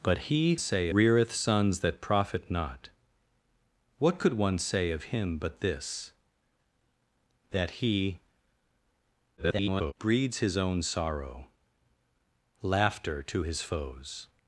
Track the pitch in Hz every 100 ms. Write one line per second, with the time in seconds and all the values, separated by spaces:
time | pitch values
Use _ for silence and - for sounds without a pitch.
0 | - 87 - 151 165 170 - 98 87 98
1 | 110 117 113 - - 104 104 87 87 -
2 | - 104 98 92 - 87 76 67 - _
3 | _ _ _ _ _ _ _ _ _ _
4 | 156 180 190 117 98 92 - 101 87 80
5 | - 117 95 80 82 - 98 71 - -
6 | - _ _ _ _ _ _ _ _ _
7 | _ _ _ _ _ 95 87 - 120 101
8 | 98 85 _ _ _ _ _ _ _ _
9 | _ _ _ - 85 101 98 95 78 -
10 | 107 120 135 - 107 92 95 92 82 -
11 | 80 76 67 64 65 _ _ _ _ _
12 | _ _ _ _ _ _ 98 95 104 -
13 | - 73 71 95 82 80 - 82 67 65
14 | 65 - - _